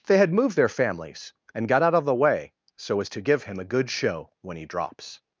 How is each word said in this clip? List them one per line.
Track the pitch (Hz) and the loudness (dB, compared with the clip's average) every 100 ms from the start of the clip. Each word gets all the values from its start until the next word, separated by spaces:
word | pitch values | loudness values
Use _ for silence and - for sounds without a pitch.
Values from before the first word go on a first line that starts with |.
They | - 196 | 4 4
had | 190 | 6
moved | 190 262 | 4 2
their | 165 120 | 2 0
families, | - 120 87 78 - - _ _ | 2 -2 -2 -10 -14 -18 _ _
and | 113 113 | -6 2
got | 127 | 4
out | 165 | 4
of | 170 | 2
the | 143 | 2
way, | 123 147 101 73 _ _ | 2 2 2 -4 _ _
so | _ - 104 | _ -4 -2
as | 98 | -2
to | 113 | -4
give | 101 143 | 0 0
him | - 98 | 0 -10
a | |
good | 92 127 127 | -2 -2 -2
show | - 120 82 - _ | -2 -2 -4 -12 _
when | 92 82 | -12 -10
he | |
drops. | 80 90 78 - - - _ _ | -8 -6 -6 -8 -20 -20 _ _